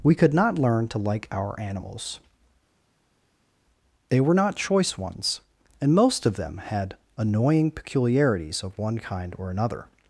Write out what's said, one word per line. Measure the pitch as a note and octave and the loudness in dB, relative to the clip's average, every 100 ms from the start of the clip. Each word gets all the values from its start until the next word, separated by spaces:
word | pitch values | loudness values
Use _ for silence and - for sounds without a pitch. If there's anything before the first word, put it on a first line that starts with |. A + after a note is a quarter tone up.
We | F3+ | 4
could | E3 D#3+ | 4 4
not | E3 A3+ F3+ | 4 2 2
learn | C3 A2+ A2+ | 2 2 0
to | A2 | -2
like | G#2 G#2+ - | -2 -4 -4
our | G2+ G2+ - | -6 -6 -6
animals; | G#2 G2 F#2 G2 - - _ _ _ _ _ _ _ _ _ _ _ _ _ _ _ _ _ _ _ | -8 -8 -10 -12 -12 -14 _ _ _ _ _ _ _ _ _ _ _ _ _ _ _ _ _ _ _
they | - | 2
were | C#3 | 4
not | F#3 G3+ - | 4 2 -2
choice | - G3 F3+ - | 0 2 2 -4
ones, | F#2 G2 - - _ _ _ _ | -10 -6 -6 -8 _ _ _ _
and | C#3+ | 2
most | F3 B3+ - A#2+ | 6 4 4 0
of | |
them | F2+ D#2 E2 | 0 -8 -10
had | - G#2+ F#2+ - _ - | -4 -4 -4 -8 _ -4
annoying | G#2+ G#2+ C3 D#3 D#3 | 0 2 4 4 2
peculiarities | - - C#3 B2 B2+ D3 G2 D#2 - | -4 -4 0 2 4 2 0 -4 -8
of | F#2+ - | -10 -6
one | G#2+ A2+ | -4 -4
kind | - F#2+ F2+ - | -6 -8 -8 -8
or | F#2 | -6
another. | F#2 A2+ - - _ | -2 -2 -4 -12 _